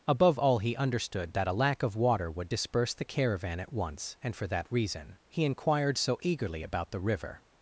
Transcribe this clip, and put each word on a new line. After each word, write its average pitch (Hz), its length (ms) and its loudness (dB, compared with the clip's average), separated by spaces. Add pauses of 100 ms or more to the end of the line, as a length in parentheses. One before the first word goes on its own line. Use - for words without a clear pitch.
Above 156 320 6
all 131 180 6
he 110 180 0
understood 113 580 -2
that 95 140 2
a 90 60 2
lack 131 300 2
of 107 120 -2
water 110 360 2
would 85 180 -6
disperse 120 460 -2
the - 100 -6
caravan 95 560 -2
at - 120 -10
once, 85 500 -6
and 120 140 -4
for 104 100 -4
that 87 240 -2
reason 101 460 -2 (120)
he 165 160 0
inquired 143 540 2
so 123 240 0
eagerly 101 420 -2
about 87 280 -4
the 101 80 -4
river. 95 420 -2 (200)